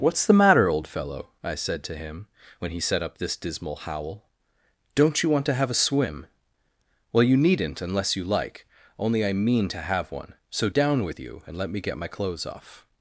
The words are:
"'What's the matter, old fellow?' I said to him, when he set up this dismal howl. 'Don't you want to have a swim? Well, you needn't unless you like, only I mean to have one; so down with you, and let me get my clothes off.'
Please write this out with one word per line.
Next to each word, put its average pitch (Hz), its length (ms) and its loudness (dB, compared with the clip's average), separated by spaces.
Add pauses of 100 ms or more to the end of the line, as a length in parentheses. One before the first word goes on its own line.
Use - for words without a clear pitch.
"'What's 165 240 2
the 214 80 8
matter, 190 340 8
old 80 200 0
fellow?' 71 420 -8 (140)
I 85 100 -6
said 78 300 -6
to 82 120 -8
him, 78 300 -10 (340)
when 85 120 -6
he 85 80 -6
set 85 240 -2
up 80 140 -10
this - 180 -4
dismal 80 400 -8
howl. 78 480 -8 (720)
'Don't 151 260 4
you 170 60 0
want 143 200 2
to 139 60 0
have 127 160 0
a 123 40 -4
swim? 101 520 0 (880)
Well, 117 100 6
you 123 140 6
needn't 135 460 2
unless 92 340 -2
you 92 80 -4
like, 90 420 -4 (320)
only 110 280 0
I 98 80 0
mean 107 340 2
to 85 140 -8
have 87 280 -2
one; 71 260 -10 (140)
so 107 200 -2
down 143 360 2
with 82 160 -4
you, 62 280 -12
and 82 100 -10
let 90 140 -4
me 101 100 -4
get 80 160 -6
my 85 100 -6
clothes 92 380 -4
off.' - 400 -14 (160)